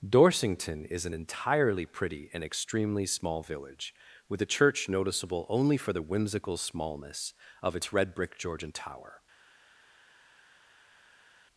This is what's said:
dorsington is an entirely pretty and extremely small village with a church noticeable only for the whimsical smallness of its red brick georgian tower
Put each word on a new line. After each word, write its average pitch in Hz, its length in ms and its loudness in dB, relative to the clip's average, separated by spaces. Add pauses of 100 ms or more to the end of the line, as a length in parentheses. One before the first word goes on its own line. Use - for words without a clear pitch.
dorsington 101 800 6
is 87 200 -4
an 85 100 -4
entirely 101 720 0
pretty 78 480 -6
and 85 80 -6
extremely 104 640 -2
small 80 380 -4
village 69 540 -10 (340)
with 101 140 -4
a 101 40 2
church - 440 4
noticeable 92 580 0
only 135 300 4
for 104 160 -2
the 87 80 0
whimsical 98 560 -2
smallness 73 760 -8 (300)
of 90 140 0
its - 180 -6
red 95 220 2
brick 90 200 -4
georgian 80 360 -6
tower - 500 -12 (2250)